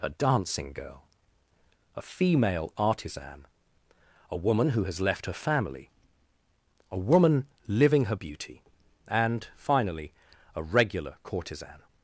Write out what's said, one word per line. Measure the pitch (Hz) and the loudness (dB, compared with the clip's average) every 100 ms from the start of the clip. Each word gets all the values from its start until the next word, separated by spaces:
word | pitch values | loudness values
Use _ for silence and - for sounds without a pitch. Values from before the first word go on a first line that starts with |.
A | 73 | -8
dancing | 73 135 123 92 - 71 | -2 2 2 0 -8 -8
girl. | 69 69 - _ _ _ _ _ _ _ _ _ | -12 -16 -18 _ _ _ _ _ _ _ _ _
A | - | -14
female | - - 180 160 107 87 80 - | -14 -2 2 4 2 0 -6 -2
artisan. | 107 113 101 - 69 71 71 _ _ _ _ _ _ _ _ | 0 0 -6 -12 -14 -18 -20 _ _ _ _ _ _ _ _
A | 85 | -2
woman | 95 110 147 | 2 2 2
who | 117 | 2
has | 92 85 | -2 0
left | 98 95 | 0 0
her | - | -6
family. | - - 151 87 67 - _ _ _ _ _ _ _ _ _ _ | -6 -2 0 -2 -8 -16 _ _ _ _ _ _ _ _ _ _
A | 95 | -6
woman | 98 175 170 143 135 _ - | 2 6 6 4 0 _ -4
living | 104 143 147 | 4 4 4
her | 107 | 0
beauty. | 104 76 73 - - _ _ _ _ - | -4 -6 -12 -14 -16 _ _ _ _ -2
And, | 110 113 117 - | 0 2 0 -6
finally, | - - 139 101 80 78 _ _ - _ | -12 0 2 2 -4 -10 _ _ -20 _
a | 85 | -10
regular | 80 113 113 92 71 - | 0 2 2 -2 -8 -12
courtesan. | - 92 - 73 - 76 _ _ | -8 -8 -6 -14 -14 -20 _ _